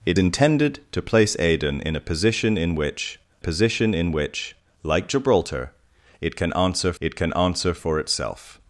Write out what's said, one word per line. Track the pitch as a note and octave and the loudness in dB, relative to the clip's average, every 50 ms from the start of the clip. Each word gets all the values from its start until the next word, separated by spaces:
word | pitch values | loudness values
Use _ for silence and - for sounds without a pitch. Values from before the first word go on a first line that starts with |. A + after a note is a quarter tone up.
| - | 0
It | F2+ F2 | 2 2
intended | F#2+ F#2 F2+ F2 - C#3 D3+ D#3 C#3+ D3 D3 C#3+ - - _ - | 4 4 2 4 4 4 4 4 2 2 0 -2 -6 -18 _ -8
to | - - | -8 -4
place | - - A2+ G#2+ G#2 - - | 2 4 4 4 4 2 0
Aden | E2+ E2+ E2 D2 D2+ C#2+ C#2+ C#2+ | 2 2 2 2 0 -2 -4 -2
in | - D#2+ D#2 | -4 -4 -4
a | C#2+ | -4
position | - - E2+ D#2 F#2 A2+ A2 - - A2 A2 | -4 -4 -4 0 0 0 0 2 0 0 0
in | F2+ E2 F2 E2+ | 2 0 0 0
which | D#2 D2+ C#2 - - - - - - _ _ _ _ | 0 -2 -2 -4 -6 -10 -10 -12 -16 _ _ _ _
position | - F2+ D#2+ E2 A2 A2+ - - A#2 A2 G2+ | -6 -4 2 2 2 2 2 2 0 2 2
in | E2 E2+ F2 | 2 0 0
which, | D#2 D2+ D2 C#2+ - - - - - _ _ _ _ _ | 0 0 -2 -2 -4 -8 -10 -10 -14 _ _ _ _ _
like | - D#2 D#2 F3+ - | -2 0 0 0 0
Gibraltar, | - - C#3 C3+ C3+ A#2 F2+ D#2 - D2 C2 B1+ C2 _ _ _ _ _ _ _ _ _ _ | 0 -4 -2 2 4 2 2 2 0 -6 -8 -8 -10 _ _ _ _ _ _ _ _ _ _
it | E2 E2 - | -6 -6 -4
can | - F2+ E2 - | -2 -4 -2 0
answer | F2 F#2 F#2 F2+ - - F#2 E2+ - | 2 0 2 0 0 -2 -2 -2 -2
it | E2 D#2+ - | -6 -6 -2
can | - E2+ D#2+ - | -2 -4 -2 0
answer | E2+ F2+ F2+ F2 - - F2+ E2 | 2 0 0 0 0 -2 -2 -2
for | - - E2+ D#2 D#2 | -2 -2 -2 -2 -2
itself. | - - - - C2+ G#1+ G1+ - - - - - _ | -2 -2 -4 -4 -4 -8 -8 -12 -16 -20 -20 -20 _